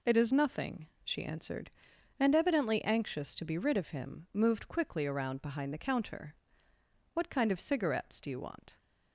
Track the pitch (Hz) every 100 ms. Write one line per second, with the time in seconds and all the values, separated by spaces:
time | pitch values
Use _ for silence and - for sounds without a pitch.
0 | - 226 233 269 302 - 135 - 156 _
1 | - - - 160 - - - _ - -
2 | _ _ 269 311 330 320 226 220 - 226
3 | 220 - 143 - 160 160 262 233 - 143
4 | 117 - 170 202 226 220 - - 320 165
5 | 143 139 135 131 147 143 139 151 - 254
6 | - - 151 - _ _ _ _ _ _
7 | _ - 349 277 220 185 - 277 180 131
8 | - - - 123 - - - - _ _
9 | _